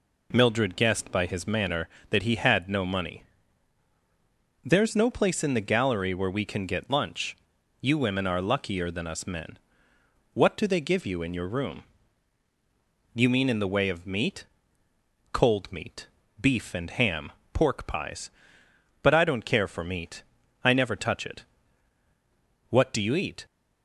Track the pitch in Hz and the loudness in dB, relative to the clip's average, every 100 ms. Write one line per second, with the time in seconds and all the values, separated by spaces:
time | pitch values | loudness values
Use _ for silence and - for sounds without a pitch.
0 | _ _ _ 117 123 110 101 - 117 107 | _ _ _ 4 4 4 -2 2 2 2
1 | - 95 90 90 - 107 95 85 80 - | -2 -2 -2 -4 -2 -2 -2 -4 -6 -12
2 | - 107 107 117 135 104 92 101 92 92 | -2 -2 0 2 4 4 2 -2 0 -2
3 | 82 82 _ _ _ _ _ _ _ _ | -4 -10 _ _ _ _ _ _ _ _
4 | _ _ _ _ _ _ 127 175 220 208 | _ _ _ _ _ _ 2 4 4 2
5 | 240 - 202 - 151 120 98 110 135 107 | 2 2 0 2 0 0 2 2 4 2
6 | 92 92 95 98 101 110 92 90 - 143 | 0 0 -2 -2 -2 -4 -2 -4 0 -2
7 | 104 - - - _ _ _ _ 120 151 | -2 -6 -10 -10 _ _ _ _ -2 2
8 | 117 95 95 90 95 135 - 95 87 85 | 2 0 0 0 0 -2 -2 -4 -4 -6
9 | 82 78 - 85 - - _ _ _ _ | -8 -8 -8 -8 -10 -18 _ _ _ _
10 | _ _ _ - 175 - 208 185 139 180 | _ _ _ 2 2 2 0 0 0 -2
11 | 101 87 82 87 90 123 117 69 - _ | 0 -4 -4 -4 -4 -4 -6 -8 -16 _
12 | _ _ _ _ _ _ _ _ _ _ | _ _ _ _ _ _ _ _ _ _
13 | _ 117 123 127 135 110 101 98 98 85 | _ 2 2 4 2 0 0 0 0 -2
14 | 90 95 156 - - _ _ _ _ _ | -4 -2 -2 -6 -20 _ _ _ _ _
15 | _ _ _ - 127 104 - 82 - - | _ _ _ 2 4 2 -4 -12 -12 -16
16 | - _ _ - 127 117 - 90 85 - | -20 _ _ -2 0 0 -4 -6 -6 0
17 | 117 80 71 - _ - 156 - - 80 | 0 0 -8 -18 _ 0 0 0 -8 -8
18 | 71 - - _ - - _ _ _ _ | -8 -10 -16 _ -20 -20 _ _ _ _
19 | 139 156 170 123 - 117 95 - 85 92 | 4 4 2 -2 0 0 0 -4 -6 -6
20 | 82 - _ _ _ _ 127 131 127 101 | -8 -14 _ _ _ _ 2 4 2 -2
21 | 113 101 - - - _ _ _ _ _ | -2 -4 -6 -12 -20 _ _ _ _ _
22 | _ _ _ _ _ _ _ 117 131 113 | _ _ _ _ _ _ _ 2 2 0
23 | 104 160 151 - - _ _ _ | 0 -2 -4 -10 -20 _ _ _